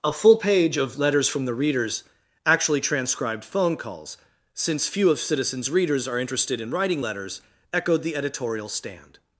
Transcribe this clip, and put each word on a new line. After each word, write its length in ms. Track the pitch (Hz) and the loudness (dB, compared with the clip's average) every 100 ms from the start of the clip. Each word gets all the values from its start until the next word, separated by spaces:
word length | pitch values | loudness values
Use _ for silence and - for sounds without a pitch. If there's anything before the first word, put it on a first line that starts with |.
A 80 | 151 | -2
full 260 | - 220 220 | 6 8 8
page 400 | 196 196 165 143 | 6 4 4 2
of 220 | 135 135 | -2 0
"letters 300 | 143 143 131 | 2 2 0
from 160 | 143 | -2
the 100 | 127 | -4
readers" 500 | 120 151 131 113 - _ _ _ _ 160 | 0 0 0 -2 -6 _ _ _ _ 2
actually 340 | 160 - 143 | 2 4 0
transcribed 640 | 135 143 123 - 120 110 | 0 -2 -2 -2 -4 -4
phone 320 | - 196 175 156 | -4 0 0 0
calls, 400 | 113 85 78 - _ _ _ | -6 -10 -14 -18 _ _ _
since 340 | - - 151 - | -6 -4 -2 -4
few 240 | 196 190 | 2 2
of 80 | 143 | 2
Citizen's 540 | - 147 123 127 120 | 0 -2 -2 -4 -2
readers 340 | 180 170 139 123 | 0 2 0 -2
are 140 | 123 | -4
interested 400 | 127 131 - 120 | -2 -4 -2 -4
in 100 | 113 | -4
writing 320 | 165 190 160 | -2 -2 -2
letters 400 | 117 101 95 - _ _ _ | -4 -6 -10 -12 _ _ _
echoed 300 | 175 175 160 | -4 0 0
the 120 | 151 | 0
editorial 540 | 147 139 - 120 110 107 | -4 -4 -4 -4 -4 -6
stand. 520 | - 110 87 73 - _ | -8 -10 -14 -20 -20 _